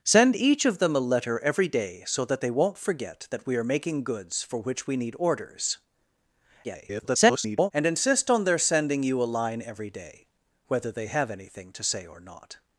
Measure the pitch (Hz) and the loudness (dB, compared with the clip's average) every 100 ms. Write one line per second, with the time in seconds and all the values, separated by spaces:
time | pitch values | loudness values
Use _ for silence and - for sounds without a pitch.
0 | - 208 254 220 262 285 269 180 175 143 | 6 6 6 4 2 4 2 2 2 2
1 | 123 123 120 117 143 147 185 120 98 92 | 2 0 0 -2 0 0 2 0 -2 -8
2 | - - 127 131 127 120 190 185 - 156 | -6 -4 -2 -2 0 2 2 0 -4 -4
3 | 95 - - 117 - 123 117 147 170 151 | -6 -10 -8 -8 -2 -2 0 -2 -2 -4
4 | 123 110 87 - - 120 110 127 - 131 | -2 -6 -6 -8 -6 -6 -4 -4 -4 -4
5 | 117 - 170 135 101 - - - _ _ | -4 -2 0 0 -6 -8 -6 -6 _ _
6 | _ _ _ _ _ _ 113 90 - 104 | _ _ _ _ _ _ -12 -12 -10 -8
7 | - 123 226 - 107 107 190 147 160 165 | -2 4 6 4 -2 0 0 2 0 0
8 | 262 262 - 233 185 170 - 160 151 139 | 0 0 2 2 4 2 2 2 2 0
9 | 131 127 120 117 117 113 113 107 104 98 | 0 2 0 0 -2 -4 -8 -10 -10 -10
10 | 85 - _ _ _ _ _ 127 117 110 | -16 -20 _ _ _ _ _ -2 -2 -6
11 | 107 151 127 98 92 - 92 - 101 104 | -2 -2 -2 -6 -12 -16 -16 -6 -4 -4
12 | 85 85 90 85 - - _ | -8 -18 -18 -20 -20 -20 _